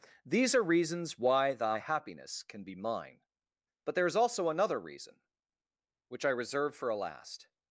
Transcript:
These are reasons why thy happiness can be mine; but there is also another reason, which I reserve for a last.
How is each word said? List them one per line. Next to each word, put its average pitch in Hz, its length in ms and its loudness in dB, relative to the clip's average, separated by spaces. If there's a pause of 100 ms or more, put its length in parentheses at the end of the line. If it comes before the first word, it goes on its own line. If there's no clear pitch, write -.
(240)
These 226 300 4
are 240 80 6
reasons 170 540 2
why 131 360 4
thy 110 240 0
happiness - 680 -6
can 101 200 -16
be 95 120 -10
mine; 92 460 -6 (640)
but 151 100 -4
there 180 120 2
is 156 80 -2
also 214 340 2
another 160 320 0
reason, 73 400 -16 (880)
which 123 180 -8
I 143 40 4
reserve 139 460 -2
for 127 140 -4
a 110 60 0
last. 85 540 -10 (200)